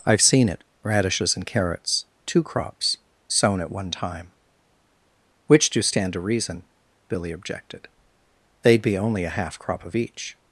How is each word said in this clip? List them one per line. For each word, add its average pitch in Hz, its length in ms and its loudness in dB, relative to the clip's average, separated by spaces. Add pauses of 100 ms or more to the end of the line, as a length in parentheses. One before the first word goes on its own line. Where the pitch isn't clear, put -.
I've 107 160 6
seen 127 280 6
it - 140 -8 (200)
radishes 101 520 0
and 92 100 -10
carrots, - 600 -4 (200)
two 170 180 2
crops, - 540 -6 (300)
sown 98 340 2
at 80 100 -6
one 95 200 -8
time." 87 420 -10 (1120)
"Which 151 220 6
do 113 120 0
stand 95 320 -2
to 90 60 -6
reason," 101 440 -4 (440)
Billy 87 240 -6
objected. - 560 -14 (760)
"They'd 117 180 6
be 104 160 0
only 101 280 -2
a 82 40 -6
half 82 300 -6
crop - 260 -8
of 87 120 -8
each." - 420 -8 (140)